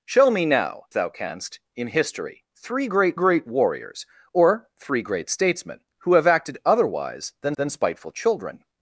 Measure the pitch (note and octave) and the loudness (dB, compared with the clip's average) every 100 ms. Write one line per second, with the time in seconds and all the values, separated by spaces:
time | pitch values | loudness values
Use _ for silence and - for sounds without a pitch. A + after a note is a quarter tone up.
0 | - A#3+ C4+ G#3 D#3+ C3 E2+ - _ G#2 | 2 4 4 4 2 2 0 -6 _ -4
1 | F2 - F#2 F#2 - - _ - A#2+ D#3+ | -4 -6 -10 -10 -14 -16 _ -12 -4 -2
2 | D3 - D2+ - _ _ - B3 C4 G3 | -2 -6 -12 -12 _ _ -8 -6 -2 0
3 | F#3 E3+ F#3 E3+ A#2+ B2+ G#2 C2+ A1 - | 0 2 2 2 0 0 0 0 -12 -18
4 | - _ _ F3+ E3+ A3 _ _ - B2+ | -20 _ _ 4 4 4 _ _ -4 -4
5 | G2 F#2 D#2+ - F#3 F3 - - _ _ | -2 -6 -4 -2 -2 -2 -10 -18 _ _
6 | F3 F3 D#3+ E3 - B2+ D#3 A3+ D3+ D#2 | 4 4 6 2 -2 -4 0 2 2 -2
7 | C#2 B1+ - _ C#3+ D3 C#3+ - F#2 E2 | -8 -10 -16 _ -6 -4 -6 -2 -2 -2
8 | - - A3+ F#3 F2 C#2 _ _ | -14 -4 -2 -2 -8 -14 _ _